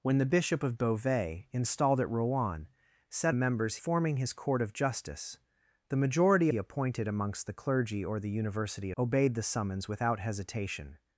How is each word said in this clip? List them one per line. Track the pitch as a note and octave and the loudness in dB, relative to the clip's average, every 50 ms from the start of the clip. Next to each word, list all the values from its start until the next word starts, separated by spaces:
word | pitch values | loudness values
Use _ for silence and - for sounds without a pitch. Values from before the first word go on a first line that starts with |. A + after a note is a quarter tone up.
| - | 4
When | C3 C3+ | 4 4
the | C#3 C3+ | 4 4
Bishop | C3+ E3+ F3+ E3+ - E3+ D3 - | 4 4 2 4 2 0 0 0
of | C3 A#2+ - | -2 0 2
Beauvais, | B2 A2+ A2+ G#2+ A2+ C3 C3 A#2+ F#2+ E2 D#2+ F2+ - _ | 2 2 2 2 2 0 0 2 0 -2 -4 -8 -10 _
installed | - B2 A#2+ - - - C#3+ C#3 C#3 C3 | -2 -2 0 -2 0 2 4 4 4 4
at | B2 D#2 | 2 0
Rouen, | A2+ A#2 A#2 A#2+ C3+ C3+ A#2+ G2 E2 D#2 D#2 - _ _ _ _ _ _ _ | 0 0 0 0 0 0 0 -2 -2 -6 -10 -14 _ _ _ _ _ _ _
set | _ - - - E3 C#3 | _ -6 -2 0 2 2
members | B2 B2+ B2+ B2 A2 A2+ A2 - | 2 2 2 2 0 0 -2 -2
forming | - - E3+ E3+ E3+ E3 D#3+ D3 | -4 -2 0 0 2 2 2 0
his | C3 B2+ A#2 | 0 -2 -2
court | - - - C#3+ C3+ B2 | -4 -6 -2 0 0 0
of | A#2+ G#2 | 0 -2
justice, | - - C#3 C3+ A#2+ - - - C#2+ - - - - _ _ _ _ _ _ _ _ _ _ _ | 0 0 0 0 0 -2 -8 -8 -10 -10 -12 -14 -14 _ _ _ _ _ _ _ _ _ _ _
the | C3 C3+ | 0 2
majority | C#3 C3+ B2+ D#3+ F3 G3 G3 F#3 E3+ | 2 2 4 4 6 6 6 6 4
he | D#3 B2 | 4 2
appointed | G#2+ F#2+ _ - C#3+ C3+ C3 A#2+ - A2 | 0 -2 _ -4 -2 -2 -2 -2 -2 -2
amongst | G#2 G#2 G#2 G2+ G2+ G2 - - | -2 0 0 -2 -2 -4 -6 -8
the | - G2+ | -10 -10
clergy | - - C#3 C3+ C3 A#2+ G#2+ G#2+ G2+ F#2+ | -6 -2 0 0 0 0 0 -2 -4 -2
or | E2+ A2 G#2+ | -2 -4 -4
the | G2+ G#2 | -4 -2
University | G2+ A2 A2 G#2+ F#2+ A2 A2 G2+ - - G2 F#2+ F2+ | -2 -2 -2 -2 -2 -4 -4 -4 -6 -6 -6 -4 -2
obeyed | - B2+ A#2+ B2+ C3+ C#3 C3+ A#2 | -2 -2 0 2 4 4 4 2
the | A2+ G#2+ | 0 -4
summons | - - A#2+ G#2 G2 F#2+ F#2+ F#2+ | -2 -2 -2 -2 -2 -2 -4 -4
without | - G#2 - A#2+ A#2 A#2 G2+ | -6 -4 0 0 0 0 0
hesitation. | F#2 A2+ G#2 G2+ F#2 - - A#2 G2 F#2 - - D2 C#2+ C#2 - _ _ _ | -2 -4 -4 -4 -8 -6 -6 -6 -6 -6 -6 -10 -12 -14 -16 -20 _ _ _